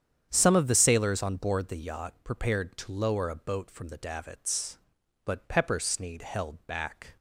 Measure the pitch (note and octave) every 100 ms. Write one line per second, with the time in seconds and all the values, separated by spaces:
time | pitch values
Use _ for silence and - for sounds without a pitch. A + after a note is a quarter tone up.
0 | _ _ _ - F3+ F#3 C3+ A#2 - A#2
1 | G#2 G2 G2 F#2 G#2 F#2+ F#2+ E2+ E2 D#2+
2 | E2+ _ - A#2 A2+ G2+ F2+ - - G2
3 | A2 G#2 F2 D#2+ - G2 F2+ - F2 D2+
4 | E2+ D#2+ D#2+ - - - - - _ _
5 | _ _ - F#2 _ - - F2+ - -
6 | F2+ E2 - G#2 D#2+ D#2 - E2 D#2 -
7 | - -